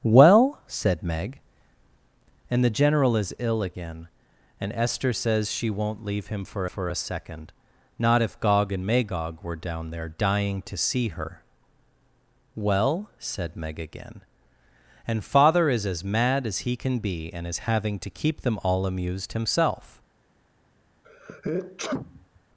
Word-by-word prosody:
"Well?" 175 - +9
said 90 -3 -1
Meg. 80 -2 -4 1.1
"And 125 0 +3
the 120 - +4
General 140 0 +4
is 105 -4 -1
ill 115 -2 0
again, 85 -3 -7 0.5
and 100 +3 -4
Esther 120 +2 0
says 110 -1 0
she 115 - -1
won't 105 +1 -3
leave 105 -1 -4
him 105 -2 -5
for 95 0 -5
for 90 0 -4
a 90 - -3
second, 80 -1 -6 0.5
not 115 0 +4
if 115 - -3
Gog 100 -1 +3
and 95 -1 -3
Magog 90 -9 -1
were 85 -1 -6
down 80 -1 -7
there 80 -1 -7
dying 100 +2 0
to 100 - -10
see 120 +7 +1
her." 80 -4 -9 1.1
"Well?" 110 - 0
said 85 -3 -5
Meg 80 0 -7
again. 80 - -12 0.9
"And 110 -3 -2
Father 155 +4 +6
is 115 -6 +1
as 90 -2 -3
mad 120 +5 +1
as 100 - -2
he 125 0 -2
can 125 0 -2
be, 85 -6 -5
and 85 0 -7
is 85 +8 -5
having 110 -3 0
to 100 -1 -8
keep 155 0 -2
them 115 -5 0
all 95 0 +1
amused 95 0 -4
himself. 115 -1 0
105 Hz, 145 wpm, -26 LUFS, 90-120 Hz, 1.1 s, Well